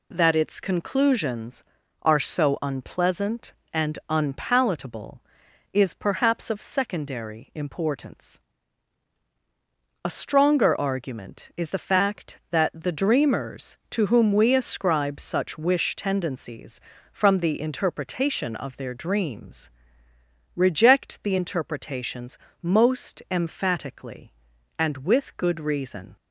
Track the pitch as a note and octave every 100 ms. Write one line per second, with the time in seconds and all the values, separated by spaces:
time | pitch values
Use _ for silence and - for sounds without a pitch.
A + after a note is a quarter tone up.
0 | _ F3 E3 D#3+ D3+ - - F3+ - C4
1 | C#4+ B3+ C#3+ A#2+ A2+ - _ _ _ _
2 | D#3+ D3+ - - D3+ C#3 C#3 C3+ - -
3 | F3+ F3 G3+ A#3 - _ _ D#3+ D3+ D3
4 | - D#3 D3 C3 - B3 B3+ E3 C3 A2+
5 | A2+ B2 _ _ _ _ _ G3+ F#3+ -
6 | G#3 F#3 A#3 A3+ - G#3 - - B3+ E3
7 | C#3 B2+ A2 G#2+ - - D3 - D#3+ C#3+
8 | G2 - - - _ _ _ _ _ _
9 | _ _ _ _ _ _ _ _ _ _
10 | F#3 - - C#4 C#4+ D4 G3 - C#3 C3
11 | C3 A#2 F#2 - - - E3 F3+ - F#3
12 | G3+ G3+ - - _ E3 D#3+ F3 F3 D#3
13 | F#3+ B3+ D4 F3+ A2+ - - - _ -
14 | G3 A#3+ A3 G3+ A3+ C4 - - F#3 D#3
15 | C#3+ C#3+ - D3+ - - D#3+ F3+ - -
16 | G3 G3 E3+ C3 - A#2 - - - -
17 | _ - G3+ F#3+ E3 D3 D#3 C#3+ F#3+ -
18 | C#3 - C#4+ - C3 A2+ C3+ - C3 B2
19 | E3 G3+ E3+ G#2 G#2 - - _ _ _
20 | _ _ _ _ _ - F#3 D3+ A#3 C4+
21 | - - G#3 F#3+ F3 F3+ D3+ D3 - C3
22 | A#2+ B2 B2 - - _ E3+ G3+ A#3+ B3+
23 | - - - F3+ E3+ - F#3+ F3 C3 -
24 | B2 - - _ _ _ _ - D#3+ C3
25 | C#3 C4 - - F3 D#3+ D3+ D3 C3 G2
26 | F#2+ G#2+ _